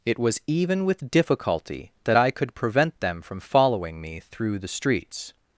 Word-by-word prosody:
It 115 -1 0
was 115 -2 0
even 180 +5 0
with 185 -9 -2
difficulty 160 -4 0
that 115 0 +5
I 120 +2 +6
could 120 - -5
prevent 140 +10 +1
them 85 -1 -3
from 95 +3 -12
following 100 -12 +2
me 80 0 -11
through 105 -3 -5
the 95 - -9
streets. - - -3
120 Hz, 170 wpm, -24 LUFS, 95-150 Hz, -, I